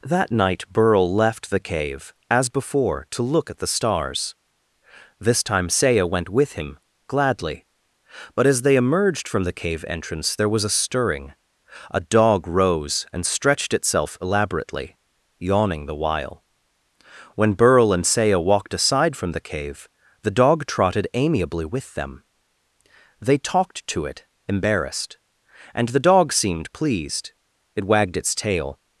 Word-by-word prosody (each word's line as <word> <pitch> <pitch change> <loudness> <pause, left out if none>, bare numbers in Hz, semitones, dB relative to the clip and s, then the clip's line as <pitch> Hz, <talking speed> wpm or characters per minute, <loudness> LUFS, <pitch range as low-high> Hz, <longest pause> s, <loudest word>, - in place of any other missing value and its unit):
That 180 +3 -1
night 95 -6 0
Burl 105 -4 +4
left 110 +1 0
the - - +1
cave, 70 -3 -7 0.2
as 125 +2 +3
before, 135 +2 -2
to 125 - -4
look 145 +6 -1
at - - -17
the - - -6
stars. - - -1 0.9
This 120 +2 +2
time 95 -4 -1
Saya 120 0 +4
went 90 0 -3
with 135 +9 +1
him, 75 -3 -10 0.3
gladly. 135 -2 -2 0.7
But 125 - +3
as 135 -3 +3
they 140 -1 +5
emerged 165 +10 +2
from 100 -4 -2
the 90 -1 -4
cave 80 -2 -6
entrance 80 -2 -4
there 105 0 +1
was 110 0 +1
a 105 - -2
stirring. 70 - 0 0.6
A - - -1
dog 110 -1 +3
rose 85 -4 0
and 90 0 -3
stretched 140 -1 +1
itself - - 0
elaborately, 100 +3 -3 0.4
yawning 95 -5 -1
the 75 - -8
while. 80 0 -5 0.9
When 105 0 +2
Burl 120 0 +6
and 90 -2 -1
Saya 105 0 +4
walked 100 +4 +1
aside 150 +3 +3
from 90 -7 -6
the 80 - -5
cave, 70 -3 -10 0.4
the 110 - -1
dog 145 +7 +4
trotted 100 -5 0
amiably 125 - -1
with 130 +12 -8
them. 70 -3 -9 1.0
They 140 +2 +3
talked 185 +7 -2
to - - -4
it, - - -14 0.2
embarrassed. 100 +1 -2 0.6
And 120 0 -1
the 140 +4 +1
dog 180 +3 +5
seemed 85 -7 0
pleased. 110 - -4 0.4
It 105 - -4
wagged 105 -3 +2
its - - 0
tail. - - -3
105 Hz, 145 wpm, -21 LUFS, 90-130 Hz, 1.0 s, Burl